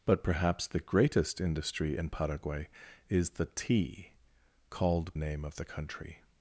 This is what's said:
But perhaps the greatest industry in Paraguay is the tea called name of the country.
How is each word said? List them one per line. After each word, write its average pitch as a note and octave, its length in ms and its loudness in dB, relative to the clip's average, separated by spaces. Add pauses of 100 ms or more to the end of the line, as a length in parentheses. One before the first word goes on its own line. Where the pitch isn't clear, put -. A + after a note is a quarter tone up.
But - 180 4
perhaps F2 440 0
the - 120 -2
greatest - 600 4
industry D#2 560 -2
in E2 140 -4
Paraguay D2+ 600 -4 (380)
is F2 240 2
the - 140 -2
tea - 680 -2 (560)
called E2+ 480 0
name D2+ 280 -4
of D2+ 100 -10
the D#2 100 -8
country. - 560 -10 (200)